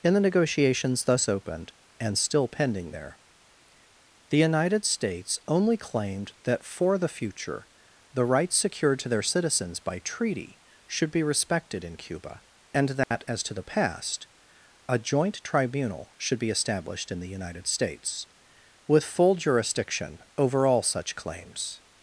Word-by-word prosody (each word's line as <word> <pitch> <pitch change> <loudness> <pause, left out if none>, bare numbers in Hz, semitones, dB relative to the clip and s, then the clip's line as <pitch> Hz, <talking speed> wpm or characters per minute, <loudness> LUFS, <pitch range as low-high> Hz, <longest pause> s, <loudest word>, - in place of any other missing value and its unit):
In 175 +2 +5
the 200 -1 +5
negotiations 140 -8 +3
thus 125 0 +4
opened, 85 -5 -5 0.3
and 105 -3 -2
still 145 -4 +3
pending 110 - -2
there, - - -13 1.1
the 145 - +4
United 160 +6 +4
States 90 -1 0
only 200 +9 +3
claimed 100 - -5
that 120 -1 0
for 185 +2 +1
the 170 -4 -1
future 110 -8 -8 0.5
the 125 -2 +2
rights 130 +9 +3
secured 160 -9 +3
to 130 - -5
their 115 -3 +1
citizens 105 - +1
by 90 +2 -6
treaty 225 - -4 0.3
should 165 -2 -1
be 165 - +1
respected 160 - 0
in 85 -1 -12
Cuba, - - -12 0.3
and 140 0 +3
that 130 -3 -1
as - - -2
to - - -5
the - - -8
past - - -2 0.6
a 125 -2 +2
joint 150 - 0
tribunal 130 - -1
should - - -1
be - - -1
established - - -2
in 95 - -6
the 90 +2 -10
United 90 -1 -11
States - - -1 0.6
with 155 +1 +6
full 185 +2 +5
jurisdiction 120 - 0 0.2
over 135 -1 +3
all 125 -3 +5
such - - -1
claims. - - -8
135 Hz, 145 wpm, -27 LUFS, 105-165 Hz, 1.1 s, with